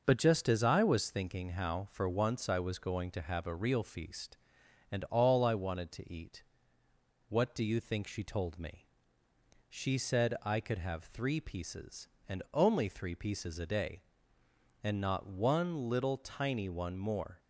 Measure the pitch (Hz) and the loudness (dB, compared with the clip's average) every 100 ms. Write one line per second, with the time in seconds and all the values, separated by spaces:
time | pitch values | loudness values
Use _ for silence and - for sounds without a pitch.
0 | - 123 160 160 - 110 117 160 220 113 | 4 6 6 6 4 4 6 6 4 4
1 | - 101 92 95 90 90 87 85 98 - | 2 -4 -4 -4 -6 -2 -2 -2 -4 -2
2 | 95 90 107 123 - 90 90 90 92 90 | 0 2 2 0 0 0 0 -2 -2 -2
3 | 90 92 76 87 85 85 113 127 101 - | -2 -6 -4 -4 -4 -2 0 0 -2 -8
4 | 80 - - - _ _ - _ _ 98 | -10 -10 -14 -18 _ _ -20 _ _ -6
5 | - 117 127 127 120 110 95 92 87 - | 0 4 6 6 4 2 -2 -4 -6 -10
6 | - 85 82 - _ _ _ _ _ _ | -10 -10 -10 -18 _ _ _ _ _ _
7 | _ _ _ 107 127 - 110 113 - 110 | _ _ _ 2 2 0 0 0 0 -4
8 | 98 - 101 107 90 80 80 - _ _ | -2 -6 -4 -2 -2 -4 -10 -10 _ _
9 | _ _ _ _ _ - _ - - 131 | _ _ _ _ _ -20 _ -6 -2 -2
10 | - 123 117 117 104 107 - 104 90 82 | 2 2 2 0 0 -2 0 -4 -2 -6
11 | - - 127 156 - 92 82 85 82 - | -8 -4 -2 -2 -4 -8 -8 -10 -12 -14
12 | - _ - 95 - 139 196 208 101 - | -18 _ -8 -8 -4 4 4 4 0 -2
13 | 92 85 107 101 87 80 82 104 90 - | -6 -4 -4 -4 -6 -6 -2 -2 -2 -8
14 | _ _ _ _ _ _ _ _ 107 101 | _ _ _ _ _ _ _ _ -4 0
15 | 98 95 - 95 117 160 175 160 120 123 | 0 -2 -4 0 2 2 0 -2 0 0
16 | 131 135 - - 139 123 95 85 87 92 | 0 -2 -8 -4 -2 0 -2 -2 -4 -2
17 | 104 104 80 - | -2 -2 -4 -10